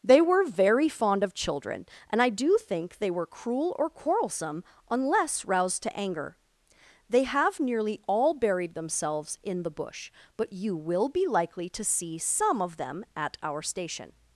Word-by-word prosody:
They 265 +4 +10
were 370 +3 +5
very 230 - +4
fond 205 -7 +1
of 195 -3 0
children - - -4 0.2
and 215 +3 +3
I 250 - +6
do 275 - +4
think 175 - -6
they 205 -3 -1
were 175 -1 -3
cruel 255 - -3
or 300 +3 +1
quarrelsome 285 - -2 0.3
unless 285 - +2
roused 185 -1 +1
to - - -5
anger. 185 -7 -5 0.7
They 250 +2 +5
have 295 +8 +2
nearly 225 -7 -1
all 245 +12 +4
buried 185 - 0
themselves 155 -2 -3
in 185 -3 -4
the 170 - -3
Bush, 155 - -10 0.3
but 220 -2 -3
you 190 -1 -4
will 175 - 0
be 370 +6 +1
likely 170 - -1
to 215 - -7
see 170 -5 +1
some 415 - +2
of 175 -2 -4
them 170 +4 -7
at 150 -1 -4
our 150 0 -4
station. 170 0 -6
205 Hz, 170 wpm, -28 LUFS, 175-275 Hz, 0.7 s, They